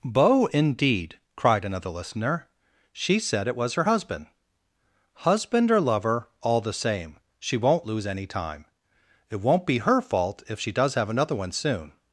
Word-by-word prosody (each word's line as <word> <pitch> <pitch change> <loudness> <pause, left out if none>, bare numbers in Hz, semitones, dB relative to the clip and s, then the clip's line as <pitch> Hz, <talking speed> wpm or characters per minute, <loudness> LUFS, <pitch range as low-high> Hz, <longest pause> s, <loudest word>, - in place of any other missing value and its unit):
"Beau, 150 - +5
indeed!" 135 - +1 0.2
cried - - +3
another 95 -2 -6
listener, 110 - -4 0.4
"she 185 +4 +1
said 215 - -1
it 125 - -1
was 120 0 -2
her - - +2
husband." 205 - -1 0.9
"Husband 225 +6 +2
or 220 -2 +6
lover, 115 - 0
all 115 0 +2
the 110 -1 -5
same. 90 -9 -4 0.2
She - - -2
won't 135 +8 +3
lose 110 -1 -5
any 95 -1 -5
time. 75 -5 -8 0.6
It 105 -3 -7
won't 180 - +3
be 135 -5 +2
her 255 - +4
fault 100 - -2
if 110 -1 -8
she 110 - -3
does 130 +5 +1
have 115 -4 0
another 135 +7 0
one 95 -2 -6
soon." - - -3
120 Hz, 170 wpm, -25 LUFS, 100-160 Hz, 0.9 s, or